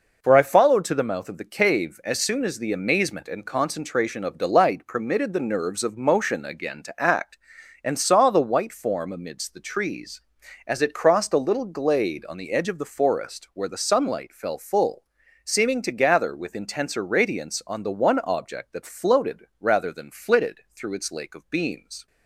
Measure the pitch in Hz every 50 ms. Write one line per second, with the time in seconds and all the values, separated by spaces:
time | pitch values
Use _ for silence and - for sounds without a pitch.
0 | _ _ _ _ _ 131 131 139 139 - - 185 247 302 277 208 165 - 151 135
1 | 127 113 95 92 92 - 101 80 98 _ - - 208 202 156 107 85 78 - -
2 | - 107 127 - - - 220 277 262 190 143 110 117 107 101 92 95 110 156 190
3 | 196 139 110 80 - - - 104 107 - - 131 143 151 - - 147 - - 127
4 | 113 113 - 113 98 87 - - 90 87 107 165 185 147 101 85 _ - - 120
5 | 110 120 170 226 285 220 175 185 135 110 107 95 82 90 98 104 120 113 107 117
6 | 127 143 170 214 208 - 110 82 71 71 73 78 85 76 69 76 - - - -
7 | 131 170 160 92 - _ - _ _ - - - - - - _ - 127 147 -
8 | - - 180 202 262 262 208 170 131 110 110 - 113 110 - - - 117 101 87
9 | 82 92 95 87 87 82 73 - - - _ 90 - - - 202 208 160 92 60
10 | 57 - - - _ _ _ _ _ - - - - - 131 135 147 147 - -
11 | - 160 170 208 208 - - 147 131 156 214 262 254 196 160 147 139 151 147 135
12 | 110 90 78 71 - - 82 92 95 76 98 139 170 202 185 151 143 - - -
13 | 143 139 110 67 57 - - - - _ _ 95 98 90 90 - - - 202 254
14 | 294 202 110 73 67 - _ - - 90 78 - - - - 208 170 - - -
15 | _ _ _ _ _ _ _ _ _ - - 208 220 247 262 247 - - 127 110
16 | 131 147 175 160 113 76 71 73 87 87 - 107 101 - - 147 143 - - 120
17 | 101 90 110 170 240 208 131 87 76 80 - - - - 104 110 101 104 98 98
18 | 123 185 254 262 - - 92 78 - - - 62 - _ - - - - - -
19 | - 185 240 277 208 107 - _ - _ _ _ 95 113 107 98 - 87 85 80
20 | 73 71 - - - - 226 240 - - - _ _ _ _ - - 107 98 98
21 | - - 85 76 73 - - 82 _ _ - 170 175 127 80 - _ _ - -
22 | - _ _ _ _